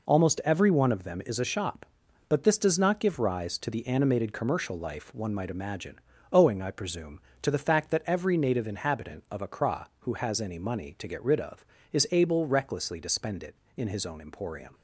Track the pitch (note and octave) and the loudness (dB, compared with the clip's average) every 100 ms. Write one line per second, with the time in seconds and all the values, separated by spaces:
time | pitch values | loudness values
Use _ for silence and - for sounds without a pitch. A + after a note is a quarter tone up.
0 | - D3+ D#3+ - D#3 D#3+ G#3 D#3 C3 G#2 | 4 6 6 4 0 4 6 6 4 2
1 | F#2 E2+ G2 A#2 B2 - F3 - - _ | -4 -8 -6 -4 -2 -2 -4 -6 -20 _
2 | _ _ _ D3 G#3+ G#3 G3+ F3 F#3+ G#3 | _ _ _ 2 4 4 2 4 2 2
3 | G#3 D#3+ G#2+ F2+ F2 - - A2 B2 C3 | 0 2 0 0 -4 -6 -6 -4 0 2
4 | C#3 A#2+ A2 - A2+ E3+ - F2 D#2+ D2 | 4 2 0 -2 -2 -2 -4 -6 -6 -8
5 | - - A2 G2+ F#2 F2+ G2 F#2+ - - | -12 -8 -4 -4 -4 -6 -6 -6 -10 -16
6 | _ - _ F3+ D#3+ G2 F#2+ - F#2 E2+ | _ -20 _ 6 6 4 -6 -6 -8 -8
7 | D#2 D2 _ _ - C#3 - D#3 - D#3+ | -12 -16 _ _ -2 0 2 2 2 -2
8 | - F3+ F#3 E3+ C3+ B2 A2 G2+ D3 B2 | 0 0 2 2 2 0 -2 -2 -2 -2
9 | - D#2 _ G2+ G2 - C#3 D2 - _ | -4 -14 _ -8 -8 -2 -2 -2 -10 _
10 | - A2 A#2+ G#2 G#2 E2+ G2 A#2+ D2 - | -6 -2 -2 -2 -4 -6 -4 -4 -8 -12
11 | F2 E2+ A#2 C#3+ D2+ - _ _ _ D3+ | -10 -6 0 0 -2 -12 _ _ _ -2
12 | - F3 E3+ E3 D#3 C3+ - F2+ - E2 | 2 2 4 2 2 0 0 -8 -6 -8
13 | E2+ - A2+ F#2 D2+ _ _ - A2 G2+ | -6 -4 -4 -6 -10 _ _ -8 -6 -4
14 | F2 D#2 D2+ - F#2 D2+ B1+ - | -6 -10 -14 -8 -8 -8 -14 -20